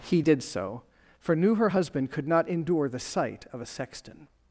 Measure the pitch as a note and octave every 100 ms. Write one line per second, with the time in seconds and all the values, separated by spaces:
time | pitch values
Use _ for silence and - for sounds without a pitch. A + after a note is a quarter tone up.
0 | - F3 D#3 C#3+ - - F#2+ A#2+ _ _
1 | _ _ - D#3+ F#3+ A3 A3 F#3+ E3 C#3+
2 | C3 - C#3+ E3 E3 E3+ D#3+ E3 C#3 B2
3 | - F#3+ B2 G2+ - B2 A#2+ - C3 -
4 | - - D3+ _ _